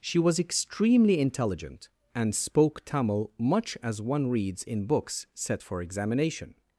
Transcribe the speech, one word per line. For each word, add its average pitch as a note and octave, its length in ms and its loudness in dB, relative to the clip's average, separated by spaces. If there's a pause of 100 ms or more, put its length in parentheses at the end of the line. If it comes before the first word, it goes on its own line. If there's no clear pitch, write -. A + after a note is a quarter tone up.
She - 180 0
was E3+ 200 4
extremely G#3+ 800 4
intelligent, F#2 680 -2 (240)
and A2 220 0
spoke - 480 2
Tamil G#2+ 540 -2
much D#3 440 0
as A2 200 -4
one C3 280 -2
reads G2 340 -2
in G#2 220 -4
books - 480 -2
set - 300 -4
for F2+ 200 -6
examination. G#2 720 -4 (240)